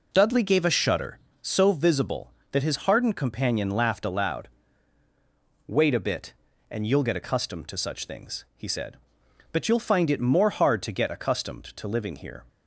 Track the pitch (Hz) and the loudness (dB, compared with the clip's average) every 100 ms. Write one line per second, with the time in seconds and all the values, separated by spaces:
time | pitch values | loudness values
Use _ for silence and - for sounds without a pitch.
0 | _ 185 220 240 196 185 170 - - 90 | _ 4 4 2 4 2 2 0 2 0
1 | 65 - _ _ - - 196 165 170 139 | -2 -12 _ _ -4 4 4 6 2 2
2 | 98 71 50 _ _ 143 147 143 - 220 | 0 -4 -8 _ _ -2 0 0 2 2
3 | 240 - 127 117 131 113 98 101 117 104 | 2 0 -4 0 0 0 0 0 0 0
4 | 98 95 98 64 - _ _ _ _ _ | -4 -2 -2 -4 -10 _ _ _ _ _
5 | _ _ _ _ _ _ - 117 156 120 | _ _ _ _ _ _ -2 2 2 2
6 | 98 82 - _ _ _ _ 113 107 139 | 0 -4 -6 _ _ _ _ -6 0 0
7 | 120 90 - 123 - 87 71 92 87 - | 0 -4 -2 -4 -4 -10 -10 -8 -6 -8
8 | - 62 50 - - _ - - 55 - | -10 -12 -12 -14 -14 _ -8 -6 -8 -12
9 | _ _ _ _ _ 165 - 226 - 190 | _ _ _ _ _ -4 0 0 2 2
10 | 160 143 123 160 208 - 160 110 - 98 | 2 2 2 4 2 4 2 2 -2 -2
11 | 107 85 - 127 - 60 - - 104 113 | -4 -2 -2 -2 -4 -10 -16 -10 -4 -4
12 | 104 71 73 60 - _ | -4 -10 -12 -14 -20 _